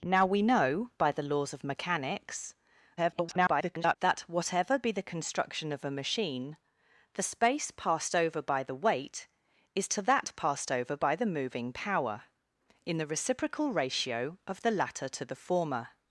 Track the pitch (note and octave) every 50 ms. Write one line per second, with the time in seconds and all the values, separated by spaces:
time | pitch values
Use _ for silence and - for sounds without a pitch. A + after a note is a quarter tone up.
0 | - F3 F#3+ F#3+ F#3+ F#3 G3 G#3 G#3 A3+ B3+ G#3 C#3+ C3 C#3+ F#3+ B3 A#3+ _ _
1 | E3 D3 C#3+ - D3 C#3+ D3 D3 C#3+ C#3 - C#3 - F3 C#3 - - F3+ F3+ D#3
2 | C3 C#3 G3 - _ - - - - - - _ _ _ _ _ _ _ _ -
3 | E3+ E3+ - - F3 E3 - F3+ F3+ F3+ D#3+ C#3+ E3 F3 _ E3 E3 E3+ - _
4 | - F3+ - - - - E3+ F3 E3 - F#3 F3 F3+ - C4+ C#4 - A#3 G3+ F#3+
5 | - - - E3 D3 - - - - - - - D#3 D#3 D3 C3+ - C#3+ C#3 C#3
6 | C3+ - - A#3 G#3+ E3 C3 B2+ B2+ C#3+ D#3 _ _ _ _ _ _ _ _ _
7 | _ _ _ - F#3 - - _ A#3 A#3 C#4 D4+ - - - - - F#3+ E3 D#3+
8 | - - - F3 E3 D#3+ D#3+ D#3 C#3 - C#3+ C3+ C3+ - C3 C3 F3 A3 F3+ B2+
9 | C#3 - - - - _ _ _ _ _ _ _ _ _ _ G3+ G3 - - G#3+
10 | G3 A3 C4+ C#4 - - - - - D#3 C#3 - - - C#3+ B2 B2 - D3 C#3+
11 | E3 C#3+ D3+ F3 A#3+ G#3+ E3 D3 C3+ C3 - B2+ A#2+ B2 B2 - - G#3 G3 E3+
12 | C#3 A2+ G#2 - - _ _ _ _ _ _ _ _ _ _ _ _ F3+ E3+ D#3+
13 | D#3 C#3+ D#3+ D3+ - - B3+ - D#4 D4 - - D4+ C#4+ A3 D#3+ C3+ C3 - -
14 | - C3 A#2 A#2 B2 D3 F3 _ _ - F#3+ - - A#3 A3 F3 C3 - - -
15 | C#3 C3+ - - C#3+ - F3 - - - F3+ F3+ E3+ D3+ C3+ A#2 A#2+ - - _
16 | _ _